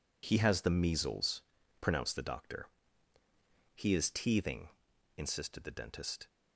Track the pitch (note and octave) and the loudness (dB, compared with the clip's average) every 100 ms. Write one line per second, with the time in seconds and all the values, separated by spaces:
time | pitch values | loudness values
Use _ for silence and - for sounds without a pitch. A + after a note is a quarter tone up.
0 | _ _ - G#2+ G#2+ F#2 F2+ F2 E2+ D#2+ | _ _ 2 4 6 4 4 4 4 2
1 | C2 G1+ - - _ _ _ _ - D2+ | -2 -2 -4 -6 _ _ _ _ 0 0
2 | - - D2 B1 _ - - _ _ _ | 0 -4 -4 -6 _ -12 -12 _ _ _
3 | _ _ _ _ _ _ _ - G#2 F2+ | _ _ _ _ _ _ _ -2 2 4
4 | - - B2 A2 E2+ A#1 - _ _ _ | 2 -2 2 2 2 -8 -12 _ _ _
5 | _ - D2 - - - D2+ - A#1 - | _ -8 -6 -6 -6 -10 -10 -10 -10 -8
6 | C2+ - - _ _ | -8 -10 -14 _ _